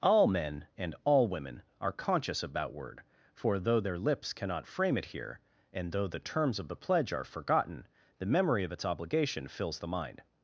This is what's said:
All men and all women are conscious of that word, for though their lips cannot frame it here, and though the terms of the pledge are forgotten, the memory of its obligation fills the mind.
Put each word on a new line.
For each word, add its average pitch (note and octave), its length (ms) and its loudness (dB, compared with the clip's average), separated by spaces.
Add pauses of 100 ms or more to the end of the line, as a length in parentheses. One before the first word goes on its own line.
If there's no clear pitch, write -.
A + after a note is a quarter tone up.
All G3+ 240 8
men D#2 400 0 (120)
and E2+ 260 -4
all C#3 240 6
women C#2 340 -4 (200)
are G2 100 0
conscious D3+ 500 -2
of D2 120 -8
that D2+ 180 -2
word, C#2 300 -12 (320)
for G2+ 260 0
though A2+ 200 2
their F#2+ 180 -2
lips B2+ 340 -2
cannot F#2 340 -4
frame F#3 300 0
it F#2+ 100 -2
here, A#1 340 -10 (340)
and F2 180 -4
though G2 160 0
the E2+ 120 -6
terms D3 380 -2
of E2 100 -8
the E2+ 80 -6
pledge E3+ 360 0
are C2+ 120 -2
forgotten, - 640 -2 (320)
the F#2+ 80 -4
memory C3+ 380 4
of E2 80 -2
its E2+ 140 -6
obligation E2+ 600 -2
fills E2+ 320 -4
the E2+ 80 -6
mind. D#2+ 340 -6 (220)